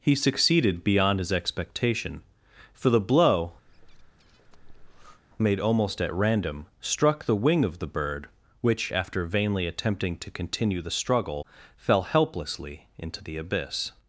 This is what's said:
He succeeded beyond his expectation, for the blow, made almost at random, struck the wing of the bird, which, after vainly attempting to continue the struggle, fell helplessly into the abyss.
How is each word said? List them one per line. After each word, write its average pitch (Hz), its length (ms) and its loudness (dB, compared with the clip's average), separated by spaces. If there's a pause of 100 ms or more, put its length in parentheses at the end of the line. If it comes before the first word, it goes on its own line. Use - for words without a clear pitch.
He 143 120 4
succeeded 131 680 2
beyond 98 360 4
his 90 120 -4
expectation, 87 920 -4 (500)
for - 160 0
the 117 100 6
blow, 107 520 4 (1900)
made 104 200 2
almost 107 440 0
at 82 100 -2
random, 87 540 0 (120)
struck - 460 0
the 117 100 4
wing 139 300 2
of 90 140 -4
the 82 80 -6
bird, 73 420 -6 (320)
which, 117 320 0
after 90 340 -2
vainly 98 440 0
attempting 90 500 -4
to - 140 -14
continue 90 500 -2
the 80 80 -10
struggle, 90 560 -2 (300)
fell 98 260 2
helplessly 76 840 -2 (100)
into - 240 -10
the 78 140 -10
abyss. 80 560 -6 (160)